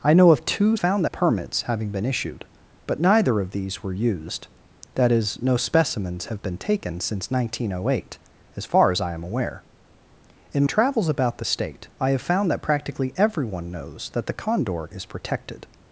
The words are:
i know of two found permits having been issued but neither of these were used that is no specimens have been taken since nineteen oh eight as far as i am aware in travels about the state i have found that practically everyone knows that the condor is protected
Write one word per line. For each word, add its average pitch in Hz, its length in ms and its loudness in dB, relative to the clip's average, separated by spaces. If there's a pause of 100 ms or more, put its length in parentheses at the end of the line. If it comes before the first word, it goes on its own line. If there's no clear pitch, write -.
i 151 100 6
know 180 180 10
of - 140 4
two 214 320 2
found 190 300 0
permits 117 560 0
having 110 300 -2
been 101 140 -2
issued 87 400 -4 (400)
but - 140 -2
neither 175 400 4
of 92 120 -2
these 95 320 -6
were 95 100 -4
used 92 540 -2 (480)
that 123 160 4
is 113 320 0
no 127 120 2
specimens 98 720 -2
have 110 160 -8
been 90 160 -4
taken 90 420 -2
since - 300 -4
nineteen 120 420 -2
oh 92 160 -2
eight 127 300 -2 (380)
as - 100 -6
far 170 240 6
as 92 100 0
i 87 120 -2
am 82 100 -6
aware 98 400 -4 (920)
in 143 120 2
travels 214 460 -2
about 135 300 -2
the 113 60 -8
state - 420 -6 (120)
i 135 120 0
have 135 100 0
found 185 300 0
that 117 100 -2
practically 135 560 -2
everyone 110 540 0
knows 78 400 -10
that 117 160 -2
the - 60 -4
condor 98 580 -2
is 92 160 -12
protected - 580 -8 (260)